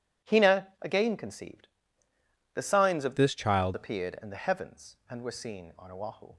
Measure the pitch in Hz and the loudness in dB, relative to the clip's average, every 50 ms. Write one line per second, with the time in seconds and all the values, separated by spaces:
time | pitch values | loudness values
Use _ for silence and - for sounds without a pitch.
0 | _ _ _ _ _ - 214 220 208 190 190 196 190 - _ _ - 160 - 190 | _ _ _ _ _ 2 6 6 8 8 6 4 0 -10 _ _ -8 -2 0 0
1 | 220 233 208 - - 104 - - 98 - - _ _ _ _ _ _ _ _ _ | 0 0 -2 -4 -8 -12 -12 -14 -16 -16 -16 _ _ _ _ _ _ _ _ _
2 | _ _ _ _ _ _ _ _ _ _ _ - - - 202 202 196 190 180 156 | _ _ _ _ _ _ _ _ _ _ _ -8 -2 2 4 4 4 4 2 0
3 | 135 131 120 135 135 139 - - - 110 101 95 92 92 92 - - - 117 95 | -2 -2 2 2 2 2 2 -2 0 2 2 2 2 0 -2 -6 -8 -6 -6 -4
4 | 90 90 85 - - 104 98 98 - - - - 85 - - - - - - _ | -4 -6 -8 -10 -14 -14 -14 -6 -2 -2 -2 -2 -4 -14 -14 -20 -20 -20 -20 _
5 | _ _ 127 120 123 123 113 - - 120 104 92 87 85 87 - 92 90 92 92 | _ _ -14 -10 -10 -10 -12 -10 -12 -12 -12 -12 -14 -18 -20 -20 -18 -16 -12 -10
6 | 104 107 - _ - - - | -10 -12 -12 _ -20 -20 -20